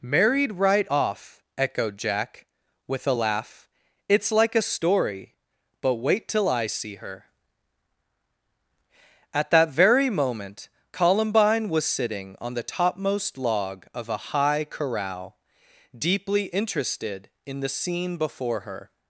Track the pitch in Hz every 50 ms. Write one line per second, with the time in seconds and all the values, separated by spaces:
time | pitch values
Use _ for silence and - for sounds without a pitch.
0 | - 123 139 156 202 233 269 277 285 233 202 175 196 190 196 208 196 - 143 147
1 | 127 104 101 - - - - _ _ _ _ - 135 131 _ - 117 110 101 101
2 | - 107 101 101 117 - - - _ _ _ _ _ _ _ _ _ - 135 131
3 | - 143 127 120 113 110 107 107 113 - - - - _ _ _ _ _ _ _
4 | _ - 202 208 - - 220 214 226 226 - 226 214 - - - - 170 196 196
5 | 143 110 98 98 98 _ _ _ _ _ _ _ _ _ _ _ - 131 123 117
6 | 117 139 185 226 - - - 214 202 170 127 120 113 110 - - - 107 101 92
7 | 113 98 95 95 _ _ _ _ _ _ _ _ _ _ _ _ _ _ _ _
8 | _ _ _ _ _ _ _ _ _ _ _ _ _ _ _ _ _ _ _ _
9 | - _ _ _ _ _ - 147 151 - - 160 165 156 135 143 180 208 233 262
10 | 277 262 214 165 139 131 120 110 101 98 101 - - _ _ _ _ _ - -
11 | 180 170 190 214 220 220 202 220 208 214 226 226 220 202 160 160 151 - - -
12 | 127 110 107 98 95 95 95 - - 120 123 120 117 - - - 175 180 - -
13 | 196 196 202 208 - - _ 131 131 120 113 104 98 95 98 95 - - - 123
14 | 113 110 110 104 - - - 143 143 147 147 151 151 147 - - 151 135 120 107
15 | 98 95 92 92 92 98 _ _ _ _ _ _ _ _ _ _ _ _ - 120
16 | - 170 190 196 _ - 202 208 202 185 - 190 226 214 - 165 123 - - -
17 | 117 107 98 98 98 _ _ _ _ 143 135 139 135 135 - - - 180 175 175
18 | 180 180 175 156 156 143 - - 131 120 117 107 - 110 98 98 101 _ _ _
19 | _